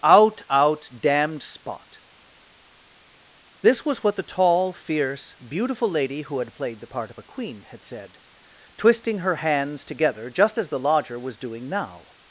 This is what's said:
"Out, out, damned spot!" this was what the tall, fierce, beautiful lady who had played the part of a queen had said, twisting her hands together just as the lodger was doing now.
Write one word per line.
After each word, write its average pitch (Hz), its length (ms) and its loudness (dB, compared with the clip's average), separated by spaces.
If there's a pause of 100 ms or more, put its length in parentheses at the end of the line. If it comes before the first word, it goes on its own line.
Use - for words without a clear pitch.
"Out, 208 460 8
out, 147 480 2
damned 147 460 0
spot!" - 560 -8 (1600)
this 247 240 4
was 285 180 -2
what 208 120 2
the - 80 -6
tall, 185 500 2
fierce, 143 600 -4
beautiful 214 540 -4
lady 147 340 -2
who 139 160 -6
had 117 140 -6
played 120 280 -8
the 117 60 -16
part 117 240 -8
of - 60 -16
a 110 60 -18
queen 127 400 -10
had - 200 -14
said, 104 340 -10 (600)
twisting 226 420 2
her 175 160 -2
hands 147 500 -2
together 123 460 -2
just 202 280 2
as 190 140 -4
the 135 100 -4
lodger 135 400 0
was 123 200 -8
doing 120 300 -8
now. 113 480 -8 (140)